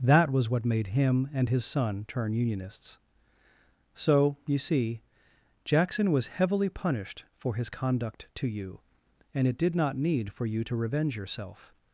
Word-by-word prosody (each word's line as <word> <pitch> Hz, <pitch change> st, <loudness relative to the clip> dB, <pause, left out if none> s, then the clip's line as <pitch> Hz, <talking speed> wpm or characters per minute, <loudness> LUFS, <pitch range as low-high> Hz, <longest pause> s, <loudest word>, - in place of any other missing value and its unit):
That 145 Hz, +4 st, +7 dB
was 130 Hz, -4 st, +2 dB
what 120 Hz, -1 st, 0 dB
made 110 Hz, -3 st, +1 dB
him 130 Hz, +4 st, +2 dB
and 130 Hz, -3 st, +1 dB
his 125 Hz, -2 st, +1 dB
son 105 Hz, -7 st, -1 dB
turn 115 Hz, -4 st, -3 dB
Unionists. 110 Hz, -4 st, -3 dB, 1.0 s
So, 145 Hz, -1 st, +4 dB
you 145 Hz, -2 st, +1 dB
see, 120 Hz, -6 st, 0 dB, 0.6 s
Jackson 180 Hz, +5 st, +3 dB
was 135 Hz, -5 st, +2 dB
heavily 195 Hz, +1 st, +1 dB
punished 135 Hz, -, -4 dB
for 125 Hz, -5 st, -4 dB
his 120 Hz, -1 st, -2 dB
conduct 125 Hz, -4 st, -3 dB
to 130 Hz, -, -2 dB
you, 100 Hz, -4 st, -7 dB, 0.5 s
and 130 Hz, -2 st, +2 dB
it 125 Hz, -1 st, +1 dB
did 175 Hz, +1 st, +1 dB
not 145 Hz, -5 st, +1 dB
need 135 Hz, -9 st, 0 dB
for 120 Hz, -, -5 dB
you 110 Hz, +1 st, -2 dB
to 120 Hz, -, -4 dB
revenge 135 Hz, +3 st, -1 dB
yourself." 100 Hz, -2 st, -9 dB
130 Hz, 160 wpm, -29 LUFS, 115-145 Hz, 1.0 s, That